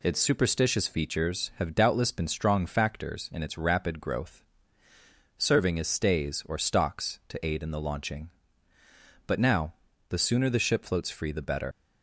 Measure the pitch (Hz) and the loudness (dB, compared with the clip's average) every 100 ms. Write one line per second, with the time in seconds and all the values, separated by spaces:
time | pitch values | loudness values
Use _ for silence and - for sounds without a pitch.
0 | 90 - - 143 123 - 127 107 - 82 | 0 0 0 2 2 4 2 2 -2 -2
1 | 76 80 82 87 - - 82 82 113 110 | -2 0 0 -2 -8 -4 -2 4 4 4
2 | 120 - 82 - 107 101 87 - 110 - | 0 -2 -4 0 2 2 2 0 0 -2
3 | 73 76 - 82 78 - 82 90 87 80 | -8 -8 -8 -6 -6 -2 0 2 0 -4
4 | 73 62 80 - _ _ _ _ _ - | -4 -4 -6 -16 _ _ _ _ _ -20
5 | - _ _ _ - 135 90 82 80 - | -20 _ _ _ 2 4 4 0 -2 0
6 | 101 85 71 - - 78 - 98 76 - | 2 2 0 -6 -8 -4 2 2 2 -2
7 | - - _ - 80 78 80 76 76 73 | -10 -10 _ -6 -4 -2 -4 -4 -4 -4
8 | - 73 80 _ _ _ _ _ _ - | -6 -8 -10 _ _ _ _ _ _ -20
9 | - - - 92 127 98 78 _ _ _ | -20 -20 -2 2 4 2 0 _ _ _
10 | _ 90 - 120 131 120 - 113 - 90 | _ -2 0 2 2 0 2 0 0 -2
11 | - - 78 76 69 71 69 - _ _ | -2 -6 -4 -4 -4 -4 -4 -10 _ _